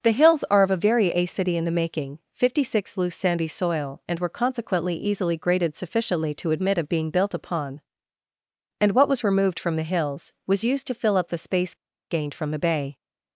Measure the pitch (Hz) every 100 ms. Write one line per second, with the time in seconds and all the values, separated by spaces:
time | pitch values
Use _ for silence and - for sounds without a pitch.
0 | 226 220 320 311 - 202 190 185 208 240
1 | 185 175 180 - 180 170 165 170 165 -
2 | 139 147 _ _ 247 294 269 220 - -
3 | 180 - 180 170 160 - 175 160 143 139
4 | - 170 175 - 247 254 - 180 180 170
5 | 202 202 175 165 180 180 170 - 165 170
6 | - 165 156 147 165 156 190 185 147 165
7 | 160 180 196 - - 170 139 147 _ _
8 | _ _ _ _ _ _ _ _ 208 208
9 | 285 269 208 196 196 - 175 160 160 180
10 | 147 143 - _ - 196 226 269 - 240
11 | 220 196 175 165 - 185 180 - _ _
12 | _ 160 147 - 147 151 170 156 139 -
13 | _ _ _